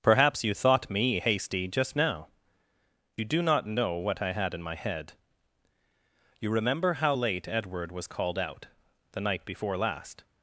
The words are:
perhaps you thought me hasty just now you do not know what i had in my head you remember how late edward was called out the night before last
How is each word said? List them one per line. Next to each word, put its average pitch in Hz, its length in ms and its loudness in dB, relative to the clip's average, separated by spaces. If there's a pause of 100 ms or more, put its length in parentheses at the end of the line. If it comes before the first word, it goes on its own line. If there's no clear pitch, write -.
perhaps 131 420 6
you 107 100 2
thought 127 360 4
me 104 300 0
hasty 95 480 0
just 127 280 -2
now 135 320 0 (920)
you 113 60 -2
do 156 160 0
not 151 260 2
know 107 280 0
what 92 260 -2
i 92 120 -2
had 92 200 0
in 85 100 -8
my 82 120 -6
head 82 380 -6 (1300)
you 107 120 -2
remember 139 440 2
how 143 200 2
late 117 360 -2
edward 90 440 -4
was 90 140 -8
called 90 320 -4
out 82 280 -6 (460)
the - 80 -6
night 98 240 -2
before 98 320 -4
last - 480 -4 (180)